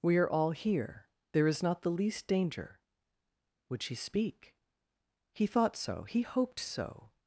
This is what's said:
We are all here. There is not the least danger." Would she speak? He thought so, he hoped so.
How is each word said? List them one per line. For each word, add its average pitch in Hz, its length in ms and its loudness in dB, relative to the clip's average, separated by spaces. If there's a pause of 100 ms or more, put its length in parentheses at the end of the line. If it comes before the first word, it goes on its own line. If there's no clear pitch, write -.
We 170 160 4
are 175 120 4
all 156 220 2
here. 170 560 -2 (240)
There 156 160 4
is 156 160 0
not 175 180 0
the 175 100 0
least 202 360 -2
danger." - 520 0 (880)
Would 123 140 -4
she 123 120 -6
speak? - 640 -4 (760)
He 214 120 2
thought 226 300 2
so, - 280 -6
he 233 200 -2
hoped - 380 -2
so. - 500 -8 (160)